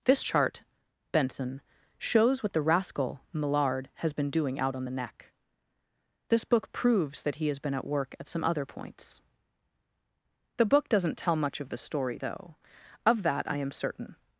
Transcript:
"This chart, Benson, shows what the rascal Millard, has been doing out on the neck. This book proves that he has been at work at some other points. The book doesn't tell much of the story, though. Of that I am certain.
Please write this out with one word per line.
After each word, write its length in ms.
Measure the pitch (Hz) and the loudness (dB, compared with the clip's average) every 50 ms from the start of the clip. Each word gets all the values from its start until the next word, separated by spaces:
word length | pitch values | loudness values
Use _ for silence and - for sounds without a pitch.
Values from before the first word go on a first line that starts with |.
| _ | _
"This 180 | - 277 262 | 6 4 4
chart, 420 | - - - 151 135 - - - _ _ _ _ _ _ _ _ _ _ | 2 0 2 2 2 2 -2 -8 _ _ _ _ _ _ _ _ _ _
Benson, 500 | - 160 135 123 - - 131 127 131 135 _ _ _ _ _ _ _ | 2 2 2 2 -2 -4 -6 -6 -6 -10 _ _ _ _ _ _ _
shows 440 | _ - - - 220 220 247 269 247 | _ -8 2 4 6 6 6 4 2
what 120 | - 202 - | -2 -2 0
the 80 | 160 | 0
rascal 580 | 143 160 160 185 190 - - - 131 131 127 131 _ _ - | 2 4 2 2 0 -2 -4 -2 -2 -2 -4 -10 _ _ -4
Millard, 560 | 151 147 143 143 147 143 131 131 131 131 - _ | -2 -2 0 2 2 2 0 0 -4 -6 -10 _
has 180 | - - 160 147 | -4 -4 -2 -2
been 160 | - 143 143 | -2 -4 0
doing 280 | 131 165 151 135 135 | 0 0 0 0 -2
out 160 | 127 127 135 131 | -2 -2 -2 -2
on 120 | 131 131 | -4 -6
the 60 | 127 | -4
neck. 400 | 127 131 123 113 _ - - - _ _ _ _ _ _ _ _ _ _ _ _ _ _ _ _ _ _ _ _ | -4 -6 -6 -8 _ -20 -20 -20 _ _ _ _ _ _ _ _ _ _ _ _ _ _ _ _ _ _ _ _
This 160 | 226 233 - | 0 0 2
book 280 | _ 240 220 - - | _ 2 2 2 -4
proves 520 | - - - 247 240 202 160 139 143 - - | -8 0 2 2 4 4 0 -2 -4 -4 -4
that 120 | 147 - | -4 -2
he 120 | 151 156 151 | 0 -2 -2
has 100 | 139 139 | -2 -2
been 160 | - 143 139 | -4 -4 -4
at 120 | 135 - | -4 -4
work 280 | - 147 143 135 _ - _ | -2 -2 -2 -2 _ -8 _
at 80 | 151 - | -12 -8
some 160 | - - - | -6 -2 0
other 220 | - 165 147 139 | 0 0 -2 -4
points. 540 | - - - - - - - - - - - _ _ _ _ _ _ _ _ _ _ _ _ _ _ _ _ _ _ _ _ _ _ _ _ _ _ _ - | -6 -8 -12 -12 -12 -12 -16 -16 -16 -16 -18 _ _ _ _ _ _ _ _ _ _ _ _ _ _ _ _ _ _ _ _ _ _ _ _ _ _ _ 0
The 80 | 233 | 2
book 220 | 208 277 294 - _ | 4 4 2 4 _
doesn't 300 | 226 202 170 165 - - | 2 2 2 0 -4 -2
tell 180 | - 180 165 | 0 0 0
much 240 | 156 151 139 - - | 2 0 -2 -4 -6
of 100 | 139 123 | -8 -8
the 80 | - 120 | -8 -8
story, 400 | - - - 147 131 123 120 | -6 -4 -4 -2 -2 -2 -4
though. 400 | - 135 123 - - - - 156 _ _ _ - - - - - _ _ | -4 -6 -6 -6 -8 -12 -16 -18 _ _ _ -20 -20 -20 -20 -20 _ _
Of 160 | 226 240 220 | 2 2 4
that 280 | 180 165 143 139 - - | 2 0 0 0 -2 -2
I 60 | - | -2
am 160 | 143 139 139 | -2 -2 -4
certain. 440 | - - - 120 - - 120 - - _ _ _ _ | -4 -4 -4 -4 -4 -6 -12 -12 -12 _ _ _ _